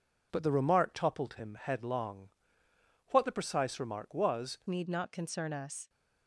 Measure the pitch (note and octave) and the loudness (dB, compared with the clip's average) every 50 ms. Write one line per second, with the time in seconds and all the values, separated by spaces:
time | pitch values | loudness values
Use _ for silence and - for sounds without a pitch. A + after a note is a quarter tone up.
0 | _ _ _ _ _ _ - F3 D#3 D#3 C#3 C#3 C3+ D3 F3+ F#3 D#3+ - - - | _ _ _ _ _ _ -6 0 2 4 4 4 4 6 6 6 6 4 0 0
1 | F3+ D#3 - - C#3 A2+ - - A2+ G#2+ G#2 - - - C3+ A#2+ A2+ A#2+ B2+ B2 | 0 0 2 0 -6 -6 -6 -10 -10 -10 -10 -8 -4 -4 -4 -2 -2 -2 -2 -2
2 | A2+ G#2 G2+ G2 F#2+ F#2+ _ _ _ _ _ _ _ _ _ _ _ _ _ _ | -2 -4 -6 -10 -16 -20 _ _ _ _ _ _ _ _ _ _ _ _ _ _
3 | _ _ - C4 - B3+ - - - - - D3+ C3+ B2+ - - C3+ A#2 G#2 G#2+ | _ _ 6 6 6 6 -2 -2 -4 0 0 0 0 0 -2 -6 -4 -4 -4 -8
4 | G#2+ _ - D3 G#3 F3+ B2 A#2 B2 C3 - - _ G3 F3+ F3+ F3 F3 F3 F3 | -8 _ -2 2 2 2 2 0 -4 -8 -10 -8 _ -4 -4 -2 -2 -2 -4 -4
5 | F3+ - - - E3+ - - F3+ D#3+ D#3 D3+ C#3+ C3+ C#3+ - - - _ _ _ | -4 -6 -8 -8 -8 -6 -4 -6 -4 -4 -4 -6 -6 -8 -10 -12 -12 _ _ _
6 | _ _ _ _ _ | _ _ _ _ _